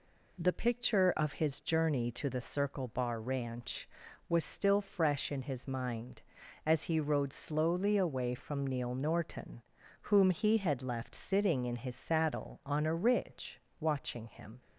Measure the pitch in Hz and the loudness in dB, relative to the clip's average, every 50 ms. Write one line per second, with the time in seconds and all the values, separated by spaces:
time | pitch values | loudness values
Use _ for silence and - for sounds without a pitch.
0 | _ - _ _ _ _ _ - 156 180 180 - - 240 240 - - - - 196 | _ -20 _ _ _ _ _ 0 0 0 2 4 0 0 0 0 -2 0 2 4
1 | 185 180 - - 151 147 - - 160 147 139 - _ - 160 160 165 160 147 127 | 4 4 2 2 -2 -2 0 0 -2 -2 -2 -4 _ 0 0 2 2 2 2 2
2 | 117 120 117 - - 135 127 127 - - - 143 143 139 - 147 131 117 _ 131 | 0 -2 -2 -2 -4 -2 -2 -2 -4 -2 -2 -2 -2 -2 -2 -6 -8 -4 _ -2
3 | 123 120 117 113 110 123 131 131 120 117 117 120 120 - - - - - - - | -2 -2 -2 -4 -2 -2 -2 -2 -2 -4 -6 -6 -6 -8 -8 -8 -10 -14 -18 -20
4 | - - - - _ _ 170 170 156 - - - - 196 202 202 196 - - - | -20 -20 -20 -20 _ _ 0 2 2 0 -2 2 4 4 4 4 0 -4 -2 0
5 | 165 147 143 139 - - 147 135 120 143 135 123 - - 135 131 127 123 117 113 | 2 2 2 0 -2 -4 -4 -4 -2 -4 -4 -4 -4 -4 -4 -2 -2 -2 -4 -4
6 | 117 127 123 - - - - - - - - - - 156 165 156 - - 165 160 | -6 -10 -14 -16 -18 -20 -20 -20 -20 -20 -20 -6 2 2 2 2 2 2 2 0
7 | 147 147 147 143 143 135 - - - - 156 151 160 165 175 180 190 208 208 202 | 2 2 2 2 2 0 -4 -8 -6 -2 0 2 2 2 2 2 2 2 4 4
8 | 185 165 135 127 123 123 127 - - - 147 139 139 135 131 127 123 123 123 127 | 2 2 0 0 0 0 -2 -4 -4 -4 -2 0 0 0 0 0 -2 -2 -2 0
9 | 139 156 165 170 160 - - - - - 117 117 _ _ _ _ - - - _ | 0 2 2 0 0 -2 -6 -8 -8 -8 -12 -14 _ _ _ _ -20 -20 -20 _
10 | - - 208 202 190 190 180 - - 208 220 214 196 180 143 123 135 131 120 117 | -2 4 6 6 6 6 4 4 2 2 2 4 2 0 0 0 0 -2 -2 -4
11 | 117 - - - - - 190 202 208 202 147 127 123 123 120 113 117 131 123 - | -4 -6 -6 -6 -2 2 2 2 4 4 2 2 0 -2 -2 -2 -4 -6 -6 -6
12 | - - 165 160 160 156 - 113 - 117 120 - _ 135 143 151 151 156 165 165 | -2 0 0 2 2 0 -2 -4 -6 -8 -14 -14 _ -2 0 0 2 0 0 2
13 | 185 233 254 175 - - - - - - - - _ _ _ _ 151 156 147 139 | 2 2 2 2 0 -4 -12 -12 -12 -12 -12 -16 _ _ _ _ 0 0 0 0
14 | - - - 120 110 113 - - 98 107 113 127 _ _ _ | -4 -8 -8 -8 -10 -10 -12 -14 -14 -14 -14 -16 _ _ _